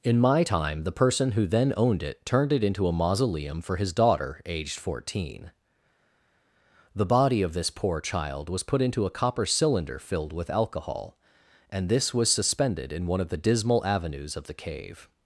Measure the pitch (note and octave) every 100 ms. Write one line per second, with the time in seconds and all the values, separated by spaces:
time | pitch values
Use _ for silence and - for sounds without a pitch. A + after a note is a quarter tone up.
0 | A#2+ A#2+ B2+ D3+ E3+ F2+ D2 D#2 E2 -
1 | C3 - C3+ A2 F#2+ A2 C3+ - B2 F#2
2 | D2 - - B2+ C#3+ C#3+ G#2 F#2+ F2+ E2+
3 | E2+ G2 B2+ D#2+ C#2+ D#2+ F2 F2+ G2 E2+
4 | A#2 D#2+ C2+ - - E2 D#2 - - B1+
5 | - G#2 D#2+ G#1 F2 _ _ _ _ _
6 | _ _ _ _ _ _ _ _ _ G2
7 | F#2 A#2+ C#3 A#2 F2+ E2+ - - G2+ D#2+
8 | - F2+ D2 C#2 D2+ F#2 - C3+ B2+ A#2+
9 | F#2+ - B2 - G2+ - D#3 A2 C#2+ C2
10 | - F2 D2+ D#2+ E2+ G2+ A2 - - A1
11 | - _ _ _ _ _ _ G2 F#2 A#2+
12 | - A#2+ A2+ - G2 - C#3 E2+ C2+ D#2
13 | F2 F#2 F2+ E2+ G#2+ A#2 A2+ A#2+ F#2+ G2+
14 | E2+ C#2 D2 D#2 - - - C#2+ G1+ -
15 | - _